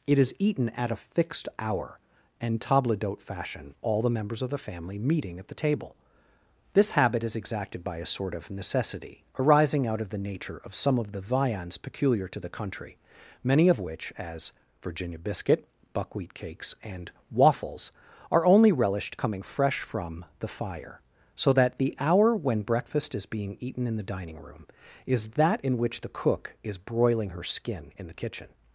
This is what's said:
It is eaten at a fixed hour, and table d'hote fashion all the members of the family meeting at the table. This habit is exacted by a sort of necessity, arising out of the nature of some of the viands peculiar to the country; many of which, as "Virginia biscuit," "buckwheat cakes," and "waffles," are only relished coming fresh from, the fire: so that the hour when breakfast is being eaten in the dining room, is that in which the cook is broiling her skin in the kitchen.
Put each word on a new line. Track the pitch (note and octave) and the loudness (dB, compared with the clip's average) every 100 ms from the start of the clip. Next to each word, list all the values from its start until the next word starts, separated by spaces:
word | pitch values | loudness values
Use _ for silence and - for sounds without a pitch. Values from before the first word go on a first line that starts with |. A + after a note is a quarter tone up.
| - | 4
It | C#3 | 4
is | B2+ - | 4 4
eaten | G3+ F#3+ A#2 | 0 2 -2
at | - A#2+ | -2 -4
a | |
fixed | A#2 - - E3 - - - | -4 -2 -2 0 -2 -6 -6
hour, | A2 F#2+ C#2+ - _ _ _ _ | -4 -2 -4 -14 _ _ _ _
and | A#2+ A2+ | -4 -4
table | - C#3 B2 | 2 2 4
d'hote | G2+ G2+ G2+ | 0 -2 -4
fashion | - F#2 E2+ D#2+ C#2+ - | -10 -8 -8 -10 -14 -6
all | - G#2+ | -2 0
the | A#2+ | 2
members | A#2 G2+ A2+ | 0 -4 -6
of | B2 | -4
the | C#3 | -6
family | - F2 E2+ G2+ | -8 -10 -8 -4
meeting | A#2+ E3 F#2+ F2 | 0 0 -2 -10
at | - | -12
the | |
table. | - D3+ D3 - - _ _ _ _ _ _ _ | -4 -2 -2 -6 -16 _ _ _ _ _ _ _
This | - G#3 | 2 4
habit | - B2+ A2+ | 4 4 2
is | A2 | -2
exacted | A2 G2+ A2 G2 F2+ | -4 -4 -4 -6 -6
by | F2 E2+ | -6 -4
a | |
sort | D#2+ - F#2+ | -2 -2 -2
of | E2+ - | -6 -8
necessity, | G2 - C3 - F2 C#2 A#1+ _ - | -2 0 2 0 -4 -10 -18 _ 0
arising | C3+ D3 D3+ D3 | 6 6 6 2
out | A#2+ A2 | 0 -2
of | G#2 | -4
the | G2+ | -4
nature | G2+ F#2+ - - | -4 -6 -8 -10
of | G2+ | -8
some | - C#3 B2+ | 0 2 2
of | G#2 | -2
the | G2 | -8
viands | F#2+ B2+ C3+ G2 F2 - | -2 0 0 -2 -6 -8
peculiar | - - C#3 A2+ F#2 | -10 -2 2 2 -2
to | - | -8
the | F#2+ | -10
country; | - G2+ - - - _ - - - | -8 -8 -8 -14 -18 _ -20 -20 -6
many | B2+ C#3 F3+ | 2 4 6
of | C3+ | 4
which, | F2 D#2+ - - | -2 -8 -10 -10
as | F2 D#2+ - _ _ _ | -10 -6 -8 _ _ _
"Virginia | F2+ E2+ F2 E2 | -8 -6 -8 -6
biscuit," | F#2+ G2+ - D#3 - _ _ | -2 -2 2 2 0 _ _
"buckwheat | - - G#2+ F2 | -6 -6 -8 -10
cakes," | - F2 D#2+ - - | -10 -12 -6 -6 -6
and | A2 F#2 F2 _ _ | -10 -10 -12 _ _
"waffles," | A2+ C#3+ - D2 D2+ - _ - - - | 6 6 6 -6 -6 -6 _ -20 -20 0
are | D#3+ | 4
only | E3+ G3+ A3 | 8 8 8
relished | C#3+ G#2 G2+ - - | 6 2 0 -4 -4
coming | A#2 G2 | -2 -2
fresh | - - C#3 - | -6 0 0 0
from, | - A2 E2+ E2 F2 _ | -6 -6 -6 -10 -14 _
the | G#2+ | -10
fire: | - G#2 E2+ A#1+ - _ _ _ | -6 -6 -6 -12 -18 _ _ _
so | - C#3 | 0 4
that | C3 B2+ - | 6 4 2
the | C3+ - | -2 0
hour | C#3+ F#3 A3 | 2 4 4
when | A3 C#3 A2 | 2 0 0
breakfast | G2+ A#2 - D3+ - | 0 -2 0 -2 -2
is | G#2 | -4
being | - A2 G2+ G#2 | -4 -6 -6 -6
eaten | B2+ - | -8 -4
in | A#2+ A2 | -4 -4
the | F#2+ | -4
dining | F#2 E2+ D#2 | -6 -8 -12
room, | D2 D2 - _ - - | -16 -18 -20 _ -20 -16
is | - B2 G#2+ | -2 0 0
that | D3 D#3 G3+ | 2 4 4
in | C3+ B2 | 0 0
which | A#2+ - | 0 -2
the | - | -8
cook | - D3 G#2+ - - | -2 0 0 -4 -10
is | A2+ F#2 | -10 -8
broiling | - A#2 A#2+ A#2 G2+ | -4 2 4 4 -2
her | E2+ | -6
skin | E2+ - - F#2 D2 - | -4 -4 -4 -8 -10 -14
in | F2 | -14
the | - | -8
kitchen. | A#2 - - _ _ | -8 -8 -16 _ _